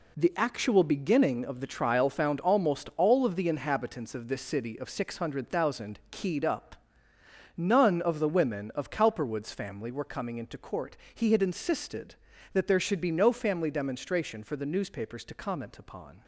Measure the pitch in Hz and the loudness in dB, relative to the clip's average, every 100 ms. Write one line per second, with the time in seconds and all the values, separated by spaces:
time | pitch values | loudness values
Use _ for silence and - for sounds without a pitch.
0 | _ - 170 - 240 - - 196 156 143 | _ 2 2 2 -2 0 4 4 4 0
1 | 139 247 180 123 127 123 131 - 131 123 | 4 4 6 2 -4 -6 -8 -2 2 4
2 | 139 - 147 143 180 208 165 139 - - | 2 2 0 0 2 2 2 -2 -6 2
3 | 190 262 247 175 170 156 147 135 123 131 | 4 6 4 0 -2 -2 0 -2 -2 -8
4 | 113 131 117 131 - 147 113 110 127 - | -10 -10 -4 -6 -2 -4 -4 -8 -8 -6
5 | 190 - 165 139 123 175 156 131 104 104 | -6 -4 -4 -4 -4 0 0 -2 -10 -10
6 | - - 196 147 151 110 - - _ _ | -14 -6 -4 0 0 -2 -8 -20 _ _
7 | _ _ - - - - 175 247 240 175 | _ _ -20 -20 -16 -4 4 6 6 4
8 | 170 151 151 175 139 101 104 - 135 - | 0 2 2 4 2 0 -6 -6 -6 4
9 | 220 220 131 110 104 - 101 101 113 131 | 4 4 -4 -4 -6 -10 -8 -8 -8 -6
10 | 139 - 120 117 113 - - 185 - - | -6 -6 -6 -6 -8 -12 -6 -6 -6 -12
11 | - - 226 208 190 170 - 311 - 110 | -20 -2 2 4 2 -2 -2 -2 -4 -10
12 | - - _ - - 190 185 185 - 185 | -10 -20 _ -20 -2 -2 4 2 2 0
13 | 170 160 220 240 220 175 160 143 139 127 | 0 4 4 4 -2 0 0 0 -2 -4
14 | - 180 151 110 107 143 143 180 190 - | -2 -2 -2 -10 -8 -6 -2 -2 -2 -6
15 | 110 117 - - - 170 104 - - 95 | -8 -8 -12 -10 -6 -6 -8 -14 -16 -16
16 | 76 87 | -16 -20